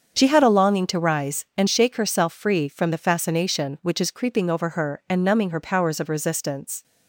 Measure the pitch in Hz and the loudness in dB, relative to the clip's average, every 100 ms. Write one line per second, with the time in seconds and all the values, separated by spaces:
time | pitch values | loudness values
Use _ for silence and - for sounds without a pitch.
0 | _ - 262 302 254 202 196 196 185 175 | _ 0 4 6 6 6 4 2 -2 -2
1 | 165 151 143 147 - - 196 - 240 - | 0 -2 -4 -8 -8 -2 0 2 0 0
2 | 208 - 165 - 208 185 143 - 170 165 | -2 0 -2 -2 -2 0 -2 -2 -2 0
3 | - 170 - 165 185 - 143 143 175 165 | 0 -2 0 -2 -2 -4 -4 -4 -4 -2
4 | 185 - 247 233 175 165 170 170 151 143 | -4 -2 -2 -2 -2 -2 -2 -4 -4 -6
5 | _ 185 185 220 190 160 - 190 170 156 | _ 0 2 2 0 -4 -2 0 0 -2
6 | 160 156 165 160 - 139 - - _ _ | -4 -2 -2 -4 -6 -8 -10 -14 _ _